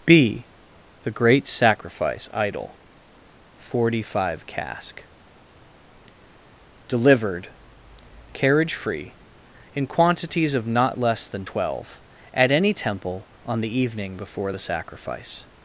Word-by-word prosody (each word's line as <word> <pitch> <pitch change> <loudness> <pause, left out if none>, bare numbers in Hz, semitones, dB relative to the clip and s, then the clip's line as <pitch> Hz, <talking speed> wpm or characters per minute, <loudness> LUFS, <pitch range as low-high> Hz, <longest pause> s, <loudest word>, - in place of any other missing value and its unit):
B. 155 -10 +7 0.6
The - - -4
'Great 120 +4 +4
Sacrifice' - - +1
idol, - - -4 0.8
forty 115 -1 -1
five 105 - -4
cask; - - -8 1.8
delivered, 115 -8 +3 0.8
carriage 150 +4 +3
free, - - -6 0.6
in 140 -1 -1
quantities 170 -1 +2
of 120 -4 -1
not 120 +3 +1
less 115 -3 +1
than 95 -1 -9
twelve, - - -5 0.3
at 130 +1 +5
any 195 +8 +5
temple, 95 - -5 0.2
on 115 -1 -3
the 110 +2 -4
evening 110 -7 -3
before 100 0 -6
the 95 - -6
sacrifice. 100 - -5
120 Hz, 105 wpm, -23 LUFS, 105-140 Hz, 1.8 s, B